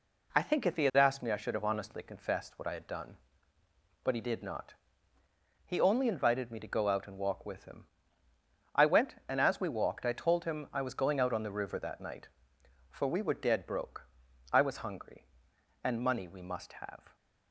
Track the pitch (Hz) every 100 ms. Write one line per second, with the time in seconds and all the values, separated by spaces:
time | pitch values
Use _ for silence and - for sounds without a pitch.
0 | _ _ _ 147 165 302 - - 143 135
1 | 139 135 120 104 - 107 107 107 101 98
2 | - 104 - 92 - - 85 85 - 85
3 | 58 101 _ _ _ _ _ _ _ _
4 | - 120 117 110 98 76 - - _ _
5 | _ _ _ _ _ _ _ 175 180 240
6 | 262 165 123 123 120 113 - 113 101 98
7 | 101 98 98 92 104 92 - - - _
8 | _ _ _ _ _ _ _ - 151 180
9 | 269 - - 135 147 208 175 113 92 95
10 | 123 123 170 175 165 156 143 139 131 127
11 | 135 143 127 113 110 101 101 95 80 -
12 | 92 65 - _ _ _ - _ _ -
13 | 135 175 196 135 120 110 - 95 - -
14 | - - - - - 127 143 - 107 98
15 | - - _ _ _ _ _ _ 131 117
16 | 123 120 87 95 90 90 - - - -
17 | - _ _ _ _